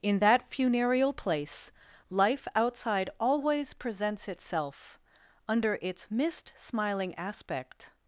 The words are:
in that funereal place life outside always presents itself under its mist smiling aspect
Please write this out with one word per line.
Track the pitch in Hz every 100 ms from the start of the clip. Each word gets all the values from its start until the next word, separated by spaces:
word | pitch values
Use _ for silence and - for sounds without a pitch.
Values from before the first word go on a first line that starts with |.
in | 202 202
that | 208 226 -
funereal | - 254 240 247 254 269
place | 277 202 156 147 - - _ - - _
life | 190 202 277 -
outside | - 240 240 233 196 185 -
always | 233 285 294 294 285
presents | - 247 190 208 208 -
itself | 180 - 170 143 - - - _ - - _ -
under | 233 220 208
its | 185 180 -
mist | 220 320 - -
smiling | - - 226 208 196 185
aspect | - 185 208 - 143 127 - - _